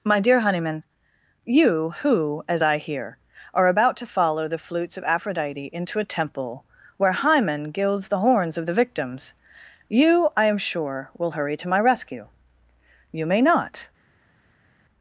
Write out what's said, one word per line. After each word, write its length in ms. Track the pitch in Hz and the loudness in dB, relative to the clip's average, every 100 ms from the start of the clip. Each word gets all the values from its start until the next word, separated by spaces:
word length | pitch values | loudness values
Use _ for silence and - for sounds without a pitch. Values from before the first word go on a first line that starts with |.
My 160 | 208 208 | 2 2
dear 200 | 214 254 | 4 4
Honeyman, 440 | 214 180 160 156 - _ _ _ _ _ | 4 0 -2 -6 -10 _ _ _ _ _
you 460 | - 262 294 160 160 | 0 4 4 2 -2
who, 520 | - 294 214 151 151 - | -2 0 2 0 -4 -4
as 160 | 170 | 0
I 160 | 156 151 | 0 0
hear, 400 | 156 139 110 - _ - - | -4 -8 -8 -14 _ -20 -6
are 140 | - 185 | 2 2
about 300 | 185 240 - | 4 2 0
to 80 | 240 | -6
follow 420 | - 165 156 156 | 0 0 0 -4
the 100 | 160 | -6
flutes 380 | - 170 175 - | -6 -6 -6 -6
of 80 | |
Aphrodite 640 | - 170 208 175 147 143 139 | -2 -2 -2 -4 -6 -6 -10
into 260 | 170 175 214 | -8 -4 -4
a 60 | 208 | -4
temple 580 | - 156 - 127 127 _ _ - _ | -4 -4 -4 -8 -10 _ _ -20 _
where 160 | 196 | 0
Hymen 600 | 180 285 302 185 147 151 | 2 2 2 2 -2 -6
gilds 360 | 151 196 202 190 | -2 -2 -2 -2
the 120 | 190 | 0
horns 360 | 220 240 170 156 | 2 2 0 -4
of 100 | 165 | -2
the 140 | 185 | 0
victims, 540 | 247 - 127 127 - _ _ - - _ _ | 0 -2 -6 -6 -10 _ _ -20 -20 _ _
you, 400 | 220 311 339 311 - | 2 4 4 2 2
I 80 | 214 | 2
am 100 | 208 | 0
sure, 540 | - 175 143 135 - - | -2 -4 -4 -6 -10 -6
will 140 | 170 | -6
hurry 260 | 156 143 151 | -4 -4 -4
to 120 | 180 | -2
my 120 | 185 | 2
rescue. 480 | 233 247 - 123 101 _ _ _ _ _ _ _ _ | 2 0 -4 -12 -16 _ _ _ _ _ _ _ _
You 120 | 160 | -6
may 160 | 160 202 | 0 2
not 460 | 285 302 - - - _ _ _ _ _ _ _ _ _ _ _ | 4 2 -2 -12 -16 _ _ _ _ _ _ _ _ _ _ _